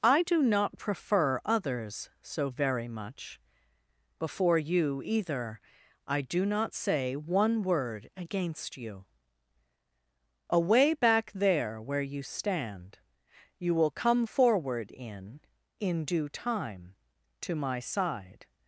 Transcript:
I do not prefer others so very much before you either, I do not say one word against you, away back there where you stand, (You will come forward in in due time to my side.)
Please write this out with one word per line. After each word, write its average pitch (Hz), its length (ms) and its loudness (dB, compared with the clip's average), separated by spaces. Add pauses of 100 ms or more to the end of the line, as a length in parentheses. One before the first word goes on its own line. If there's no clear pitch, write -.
I 277 200 6
do 330 180 4
not 208 360 2
prefer 160 680 2
others 127 640 -2 (140)
so 143 260 -2
very 127 380 0
much 110 520 -10 (760)
before 170 400 2
you 151 460 0
either, 139 580 -2 (460)
I 143 140 0
do 175 240 -2
not 208 300 -2
say 135 400 0
one 196 480 0
word 123 540 -2
against 180 600 -6
you, 104 280 -8 (1400)
away 226 460 4
back 226 380 2
there 156 480 0
where 139 200 -2
you 139 220 -4
stand, 107 760 -4 (600)
(You 175 160 0
will 160 160 4
come 240 340 2
forward 160 720 2
in 107 480 -10 (400)
in 170 240 0
due 156 240 0
time 107 680 -6 (460)
to 165 160 -4
my 131 240 -2
side.) 113 680 -4 (200)